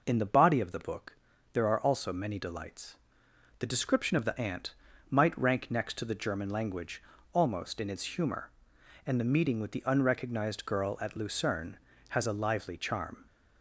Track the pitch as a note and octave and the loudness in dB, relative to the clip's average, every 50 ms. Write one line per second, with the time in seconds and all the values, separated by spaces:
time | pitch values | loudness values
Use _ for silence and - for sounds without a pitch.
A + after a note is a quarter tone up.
0 | _ - B2 A2+ G#2+ G2+ - C3+ D3+ F3 E3 B2+ G2+ F2 - - - - D#2+ - | _ 2 2 2 2 6 8 8 8 8 6 4 2 -2 -4 -8 -6 -6 -8 -8
1 | _ - - _ _ _ _ _ _ _ _ B2 A2+ G#2+ G#2+ - - C#3+ C3+ - | _ -18 -20 _ _ _ _ _ _ _ _ 2 4 4 2 4 4 2 2 2
2 | - - F2+ F#2 G2+ G#2+ G#2 F#2+ - F2+ E2+ D#2+ D#2+ E2+ - - - - - _ | -2 -4 -4 -4 -4 -4 -6 -6 -6 -6 -8 -8 -10 -12 -14 -16 -16 -16 -18 _
3 | _ _ _ _ _ _ _ _ _ _ _ _ - A2+ B2+ - - - C4 B3 | _ _ _ _ _ _ _ _ _ _ _ _ -6 -2 -2 -2 2 2 2 2
4 | - - G3 D3 A2 A2 - - A#2+ G2+ F2+ - - - - - - - - - | 2 0 0 2 0 0 -2 -2 -4 -4 -6 -8 -10 -14 -14 -16 -20 -20 -20 -20
5 | - - C3+ C3+ D3+ E3+ - - B2+ B2+ C3 A#2+ - - A#2+ A#2 - - - - | -8 2 4 4 4 4 2 2 2 2 2 2 -2 -4 -4 -4 -2 -4 -6 -8
6 | A#2+ A2+ G#2+ G2 - A2 G2 G2 G2+ G2 G2+ A2 A2+ G#2 F#2 F2+ E2+ - - - | -4 -4 -4 -4 -2 -2 -2 -2 -2 -2 -2 -2 -2 -2 -4 -6 -8 -8 -12 -16
7 | - - - - - _ - F3 E3+ C3 G2+ F2 - - - - A2 G2 G2 F2+ | -16 -20 -20 -20 -20 _ 2 2 2 2 0 -4 -6 -8 -6 -6 -4 -4 -4 -6
8 | - - - - E3 B2+ F#2 - - - _ _ - _ _ _ - - - - | -6 -6 -4 -2 -2 -2 -2 -4 -8 -12 _ _ -20 _ _ _ -20 -20 -20 -12
9 | _ - C3 B2 A2+ A#2+ C#3 D#3+ E3+ D3 A#2 A2 G#2+ G2+ - - - C3 C3+ C#3 | _ -2 0 0 2 2 2 4 4 2 0 0 -2 -4 -6 -4 0 2 2 4
10 | C3 B2+ B2+ - - B2 A#2+ A2 G#2+ A2 G2+ - - - G#2+ G2 G2 G2 G#2 - | 4 4 2 2 -2 -6 -4 -2 -2 -2 -4 -6 -4 -2 0 0 0 0 -2 -4
11 | G#2+ G#2 - A2 G#2+ G#2 - - - D3 G2 D#2+ E2 F2+ F#2+ - _ _ - - | -6 -8 -6 -6 -6 -4 -4 -2 -2 -2 -2 -2 -6 -10 -12 -16 _ _ -20 -20
12 | - - - B2+ G#2+ A2+ G2+ G#2 G#2+ G#2+ A2+ G#2 - - F2 - - - A#2 G2+ | -16 -2 -2 0 0 0 -2 0 0 0 0 0 -2 -8 -8 -8 -4 -4 -2 -4
13 | E2 - - - - - _ _ _ _ _ _ | -4 -6 -10 -16 -20 -20 _ _ _ _ _ _